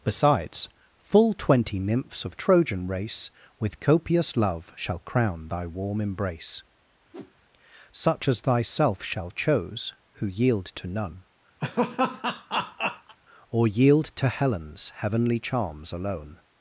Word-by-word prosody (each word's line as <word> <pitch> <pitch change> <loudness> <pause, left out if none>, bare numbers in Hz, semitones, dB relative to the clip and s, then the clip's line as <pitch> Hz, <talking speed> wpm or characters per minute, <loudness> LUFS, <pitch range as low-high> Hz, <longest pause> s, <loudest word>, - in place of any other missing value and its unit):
Besides, - - +2 0.3
full 215 +2 +6
twenty 115 - +3
nymphs 115 +10 -2
of - - -8
Trojan 155 - +4
race 95 +4 -4 0.3
With 100 -8 -4
copious 165 - +3
love 95 -7 -1
shall - - -4
crown 95 -10 -1
thy 85 +1 -5
warm 95 +5 -5
embrace; 95 -5 -3 1.3
Such 160 -1 +1
as 130 -7 +2
thyself 120 -2 +2
shall - - -5
chose; - - -1 0.2
who 110 - -5
yield 110 +1 +2
to 95 - -8
none, 95 -2 -7 2.2
Or 115 0 +3
yield 140 +8 +6
to 135 - +2
Helen's 100 - -2
heavenly 115 +2 0
charms 90 - -4
alone. 85 -5 -7
105 Hz, 110 wpm, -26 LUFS, 95-130 Hz, 2.2 s, full